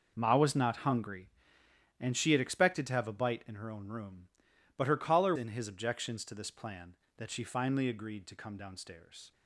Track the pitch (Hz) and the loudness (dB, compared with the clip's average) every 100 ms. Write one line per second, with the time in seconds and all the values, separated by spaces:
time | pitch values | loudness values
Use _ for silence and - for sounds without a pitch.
0 | _ - 113 131 151 139 123 113 143 123 | _ -2 4 6 6 4 0 0 0 0
1 | 104 95 95 _ _ _ _ _ _ _ | -2 -10 -14 _ _ _ _ _ _ _
2 | 127 123 156 147 127 - 180 180 131 127 | -2 2 6 6 4 4 4 4 -2 -2
3 | 110 98 123 117 - 104 110 107 98 113 | -2 -2 -2 -2 -8 -10 -8 -8 -8 -8
4 | 101 92 90 _ _ _ _ - 131 151 | -10 -14 -20 _ _ _ _ -2 2 2
5 | - 165 190 156 113 110 107 92 113 120 | 6 4 6 0 -2 -6 -8 -4 -2 -2
6 | - 113 - 104 101 - 113 95 87 87 | -4 -6 -8 -10 -12 -10 -12 -10 -14 -20
7 | _ _ 113 - 113 127 127 135 127 110 | _ _ -10 -8 -4 -2 0 0 0 -4
8 | 110 104 87 - 110 98 98 95 - 85 | -10 -12 -14 -14 -12 -10 -12 -12 -14 -16
9 | - - - _ | -20 -20 -20 _